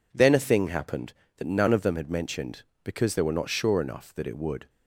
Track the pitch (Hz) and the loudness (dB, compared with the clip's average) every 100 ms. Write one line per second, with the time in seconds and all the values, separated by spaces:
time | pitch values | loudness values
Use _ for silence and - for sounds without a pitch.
0 | _ 120 131 139 - 110 92 85 - 69 | _ 4 6 6 4 2 2 -4 -6 -8
1 | 60 _ _ _ 73 98 104 113 98 82 | -8 _ _ _ -4 2 4 4 2 -2
2 | 73 85 - - 64 52 _ _ - - | -4 -4 -4 -8 -8 -12 _ _ -12 -2
3 | 113 - 78 82 73 - 113 95 69 - | -2 0 -2 -2 -4 -2 0 0 -2 -8
4 | - - 73 62 78 67 - _ | -14 -10 -10 -6 -6 -6 -12 _